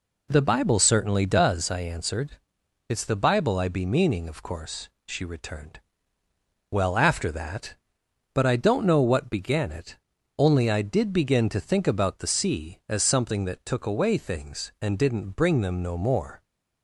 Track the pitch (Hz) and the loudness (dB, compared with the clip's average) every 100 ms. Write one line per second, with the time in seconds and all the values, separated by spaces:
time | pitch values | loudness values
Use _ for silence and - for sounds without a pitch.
0 | _ _ _ 143 139 240 240 107 - 110 | _ _ _ 2 4 2 2 4 4 4
1 | 98 101 95 95 110 87 - 90 87 85 | 4 2 4 4 4 2 -4 -4 -6 -6
2 | - 104 143 - _ _ _ _ _ 113 | -6 -4 -6 -12 _ _ _ _ _ -6
3 | - 104 135 208 139 92 92 92 92 131 | -2 0 2 2 2 0 0 -2 0 2
4 | 185 90 82 80 - 85 80 - - _ | 2 0 -6 -12 -10 -10 -8 -14 -16 _
5 | - - 87 82 - 82 76 - _ _ | -14 -10 -8 -10 -12 -12 -14 -20 _ _
6 | _ _ _ _ _ _ _ 101 92 95 | _ _ _ _ _ _ _ 0 2 4
7 | 160 - 90 76 80 87 - - _ _ | 2 2 -4 -6 -8 -10 -12 -18 _ _
8 | _ _ _ - 127 123 190 262 190 156 | _ _ _ 0 2 2 2 2 4 4
9 | 120 131 127 104 92 151 107 76 - - | 4 2 0 -6 -2 -2 -2 -8 -14 -20
10 | _ _ _ - 151 143 117 107 104 196 | _ _ _ 2 4 4 4 0 0 0
11 | 220 185 131 127 110 104 - 196 175 101 | 0 -2 2 2 2 -2 0 0 0 0
12 | 95 - - - 202 101 80 - - 107 | -2 -2 -4 -2 -2 -2 -6 -16 -6 -2
13 | - 135 120 107 92 - - 127 - 104 | 2 0 0 -2 -2 -6 -6 -4 -2 -2
14 | 208 220 - 82 71 - - _ 107 101 | 0 -2 -2 -8 -8 -12 -14 _ -4 0
15 | 139 117 95 - 170 143 95 90 87 87 | 0 0 -6 0 2 2 0 -2 -4 -2
16 | 104 120 76 - _ _ _ _ | 0 0 -4 -16 _ _ _ _